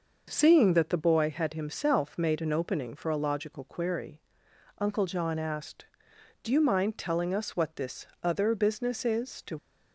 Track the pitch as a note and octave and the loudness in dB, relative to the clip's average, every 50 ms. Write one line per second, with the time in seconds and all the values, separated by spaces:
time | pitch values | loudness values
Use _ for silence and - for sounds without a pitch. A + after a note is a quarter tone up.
0 | _ _ _ _ _ - - - - D#4 E4+ D#4+ A#3 F#3+ E3 E3+ D#3 _ - D#3+ | _ _ _ _ _ -10 -2 4 6 8 8 8 6 6 6 4 2 _ -2 0
1 | - E3+ D#3+ D#3+ D3+ D#3 D3+ - E3 D3+ - D#3+ D3+ D3 - - - D4 C#4+ F3+ | 4 4 4 4 2 0 0 -2 -4 -4 -2 -6 -8 -6 -6 -2 0 2 2 2
2 | C#3+ - - - E3 D#3+ D#3 D#3 E3 D#3 D3+ D#3+ E3+ - G#3 D3+ B2+ A#2 B2+ - | 0 -2 -2 -2 0 0 0 0 0 -2 0 -2 0 -2 -2 -4 -4 -6 -10 -6
3 | - D#3+ D#3 D3 D3 D3 D3 D3 - D3+ - D3 C3 _ - - E3+ F3+ F3+ C#3+ | -4 -4 -2 -2 -2 -2 -2 -4 -6 -10 -12 -14 -14 _ -6 -4 -4 -2 -2 -4
4 | A2 G#2+ D3 - _ _ _ _ _ _ _ _ _ - _ _ G#3 G#3 G3+ A3 | -6 -10 -14 -18 _ _ _ _ _ _ _ _ _ -20 _ _ -4 -2 0 0
5 | G3 F3 F#3+ F3+ E3+ E3 D#3+ D#3+ D#3+ D#3+ D3+ D3+ - - - - - _ _ _ | -2 0 -2 -2 -2 -2 -2 -2 -2 -4 -4 -6 -8 -12 -18 -20 -20 _ _ _
6 | _ _ - - - - _ _ - A3 B3 D4+ D#4 C4+ G3+ F#3 F#3+ G#3+ G#3+ - | _ _ -20 -20 -20 -20 _ _ -4 0 2 2 4 4 2 2 0 0 -2 -4
7 | - F#3 E3 E3+ F3 F3+ F#3 G#3 G#3+ - - F3 E3 D#3 _ - C3+ B2+ - - | -4 -2 -2 0 0 0 -2 -2 -4 -4 -2 -2 -2 -2 _ -8 -8 -6 -8 -14
8 | - - _ _ - F3 E3 - G3+ A3 A3+ F#3 G#3+ G#3+ G#3+ - A#3+ B3 A#3+ - | -18 -20 _ _ -2 -2 0 0 0 0 2 2 0 0 0 0 -4 -4 -4 -2
9 | - A#3+ A3 A3+ B3 - - - _ - D#3 D3+ _ _ _ _ _ _ | -2 -2 -2 -2 -4 -6 -12 -18 _ -10 -10 -10 _ _ _ _ _ _